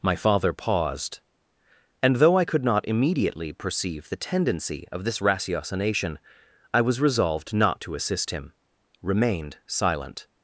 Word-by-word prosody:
My 95 Hz, -1 st, +2 dB
father 100 Hz, +1 st, +3 dB
paused; -, -, -2 dB, 0.8 s
and, 130 Hz, 0 st, +5 dB
though 165 Hz, +7 st, +7 dB
I 185 Hz, -, +5 dB
could 155 Hz, -5 st, -1 dB
not 105 Hz, -4 st, +2 dB
immediately 110 Hz, -, 0 dB
perceive 80 Hz, -3 st, -4 dB
the -, -, -5 dB
tendency 180 Hz, -, -2 dB
of 90 Hz, +2 st, -7 dB
this 115 Hz, -1 st, -2 dB
ratiocination, 100 Hz, -2 st, 0 dB, 0.6 s
I 120 Hz, -, +5 dB
was 125 Hz, +2 st, 0 dB
resolved 110 Hz, -, +1 dB
not 105 Hz, -4 st, +3 dB
to -, -, -8 dB
assist -, -, -1 dB
him, -, -, -8 dB, 0.5 s
remained 95 Hz, -, 0 dB
silent. -, -, -2 dB
105 Hz, 140 wpm, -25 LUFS, 90-125 Hz, 0.8 s, though